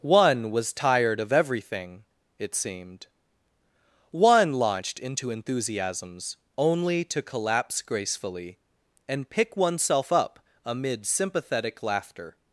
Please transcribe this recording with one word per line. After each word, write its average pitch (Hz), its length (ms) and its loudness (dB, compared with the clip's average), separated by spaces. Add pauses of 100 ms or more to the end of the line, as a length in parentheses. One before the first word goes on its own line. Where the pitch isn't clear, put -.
One 143 480 6
was 113 240 -2
tired 120 460 2
of 107 120 -2
everything, 107 720 0 (340)
it 101 160 -6
seemed. 92 500 -8 (1040)
One 202 420 6
launched 107 460 -2
into 127 300 -8
enthusiasms 101 1080 -6 (200)
only 170 480 0
to - 160 -4
collapse 113 600 -2
gracefully, 92 760 -8 (480)
and 139 220 -6
pick 226 260 -2
oneself 170 560 0
up 165 280 0 (260)
amid 120 400 -4
sympathetic 147 760 -4
laughter. 101 560 -6 (140)